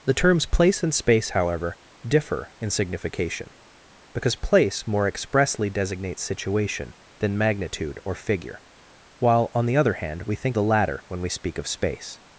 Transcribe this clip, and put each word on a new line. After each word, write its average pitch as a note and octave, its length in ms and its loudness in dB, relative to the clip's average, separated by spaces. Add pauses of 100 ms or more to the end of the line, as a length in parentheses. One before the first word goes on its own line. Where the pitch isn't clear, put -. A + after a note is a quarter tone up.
The C3 100 2
terms F3 320 4
place F3 340 4
and D#3+ 120 0
space, - 380 2
however, E2+ 460 0 (300)
differ A#2 520 0
in G#2+ 120 -4
signification, F2 840 -4 (580)
because - 220 0
place - 520 2
more G#2 200 2
expressly A#2+ 640 0
designates F#2+ 540 -4
situation G2 720 -2 (240)
than G2+ 180 0
magnitude G2+ 640 -2
or F#2 120 -4
figure, - 480 -4 (560)
while, A#2 340 4
on A#2+ 140 0
the B2 100 2
other C3+ 160 2
hand, E2+ 300 -6
we G#2+ 120 -2
think B2+ 220 -2
the G#2+ 80 2
latter G#2 440 2
when F2+ 140 -6
we F2+ 80 -2
speak - 300 -6
of D2 80 -8
space. - 520 -6 (200)